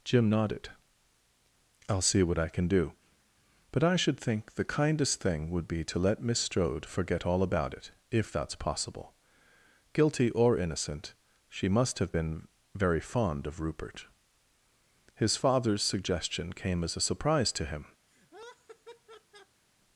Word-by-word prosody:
Jim 120 -4 +4
nodded. 110 0 0 1.2
"I'll 95 - 0
see 95 +2 +6
what 85 -1 +2
I 80 -1 +1
can 90 +2 -1
do. 90 -5 +2 0.8
But - - +2
I 175 +2 +5
should 160 -5 +2
think 110 -2 -4
the - - -2
kindest 150 -2 +2
thing 80 -4 -2
would 85 -3 -3
be 85 -2 -4
to - - -3
let 95 +5 +1
Miss 120 -1 +1
Strode - - -1
forget - - -3
all 90 +2 +2
about 95 - 0
it, - - -14 0.2
if 110 -2 0
that's - - -4
possible. - - -5 0.8
Guilty 150 -6 +4
or 120 +2 +4
innocent, 75 -3 -4 0.3
she 95 - -3
must 125 +5 +2
have 95 -4 -2
been 80 -1 -4 0.3
very 90 -6 +2
fond 85 - -2
of 75 +2 -9
Rupert." 80 0 -8 1.1
His 110 - +3
father's 125 -7 +2
suggestion 100 -3 -1
came 90 -3 -3
as 85 - -3
a - - +3
surprise 155 +2 +2
to - - -3
him. - - -9
100 Hz, 145 wpm, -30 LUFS, 85-120 Hz, 1.2 s, see